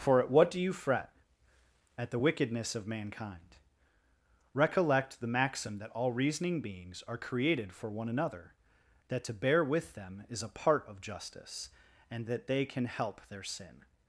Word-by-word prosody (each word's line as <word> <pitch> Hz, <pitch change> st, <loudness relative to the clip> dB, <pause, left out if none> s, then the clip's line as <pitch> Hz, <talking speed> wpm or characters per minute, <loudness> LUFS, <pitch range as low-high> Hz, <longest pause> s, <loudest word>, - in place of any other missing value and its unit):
For 130 Hz, -2 st, +7 dB
at 125 Hz, -, +1 dB
what 150 Hz, -, +10 dB
do 180 Hz, -, -4 dB
you 185 Hz, +1 st, +1 dB
fret? 175 Hz, -, 0 dB, 0.8 s
At 120 Hz, 0 st, -5 dB
the 120 Hz, -, -2 dB
wickedness 120 Hz, -6 st, +2 dB
of 110 Hz, -3 st, -6 dB
mankind. 105 Hz, -6 st, -8 dB, 1.0 s
Recollect 140 Hz, -3 st, +4 dB
the 120 Hz, -, -5 dB
maxim 120 Hz, -3 st, +1 dB
that 110 Hz, -, -11 dB
all 125 Hz, +2 st, -1 dB
reasoning 150 Hz, +5 st, +1 dB
beings 90 Hz, -4 st, -11 dB
are 115 Hz, +1 st, -6 dB
created 125 Hz, -, 0 dB
for 110 Hz, +6 st, -8 dB
one 115 Hz, +2 st, -5 dB
another, 115 Hz, -, -3 dB, 0.6 s
that 125 Hz, -1 st, -2 dB
to 120 Hz, -, -5 dB
bear 130 Hz, -, +5 dB
with 160 Hz, 0 st, 0 dB
them 100 Hz, 0 st, -13 dB
is 115 Hz, -2 st, -4 dB
a 115 Hz, -, -7 dB
part 145 Hz, +8 st, +3 dB
of 100 Hz, -2 st, -16 dB
justice, -, -, -9 dB, 0.4 s
and 115 Hz, 0 st, -7 dB
that 120 Hz, -1 st, -4 dB
they 135 Hz, +1 st, +2 dB
can 130 Hz, -2 st, -3 dB
help 115 Hz, -, -4 dB
their -, -, -12 dB
sin. -, -, -9 dB
120 Hz, 170 wpm, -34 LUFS, 105-140 Hz, 1.0 s, what